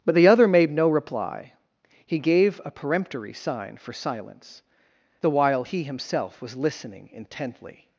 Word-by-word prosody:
But 170 - +2
the 175 +1 +9
other 230 +3 +9
made 170 -5 +5
no 160 +2 +3
reply. 155 -2 -4 0.5
He 165 - -3
gave 180 +5 +3
a 145 - -10
peremptory 145 - -5
sign - - -8
for - - -15
silence, - - -10 0.6
the 165 - +2
while 140 -3 +2
he 170 +6 -6
himself 135 -3 -6
was 125 0 -12
listening 145 +1 -6
intently. - - -13
160 Hz, 150 wpm, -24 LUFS, 140-175 Hz, 0.6 s, the